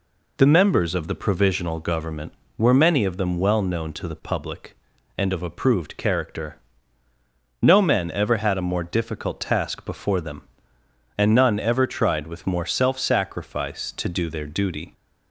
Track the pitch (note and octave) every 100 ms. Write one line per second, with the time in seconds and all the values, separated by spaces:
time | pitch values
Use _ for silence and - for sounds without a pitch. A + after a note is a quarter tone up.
0 | _ _ _ - C#3 D#3 G3+ B2+ F2 F2
1 | D#2+ F#2 - F2+ G2 F#2 F2 D#2+ D#2 E2
2 | D#2+ D#2 D#2+ _ _ - A#2 B2+ E3 D#3
3 | G2 F2+ F2+ F2 F#2+ A2 F#2+ F2 D#2+ -
4 | F2 D#2+ - E2+ D#2 D#2 - _ _ _
5 | _ - F#2+ F2+ E2+ - C3 G#2+ D#2 -
6 | G#2+ F2 D#2 - D2+ - _ _ _ _
7 | _ _ _ _ _ _ B2+ G3 F3+ A2
8 | E2+ F#2+ G#2+ A2 G#2+ F#2+ F2+ F2+ E2+ A2+
9 | - G#2+ G2 - - A2 E2+ - - F2
10 | - F#2+ D#2 D2 - _ _ _ _ _
11 | _ - G#2 A2+ C3 G#2 F#2+ A#2+ B2+ -
12 | G#2 D#2 D#2+ E2 - F2 E2 - C3 B2+
13 | - A#2 F#2+ - - - C#2+ - - -
14 | G2 F2+ E2+ D#2 D2+ D#2+ G2 D#2 E2+ _
15 | _ _ _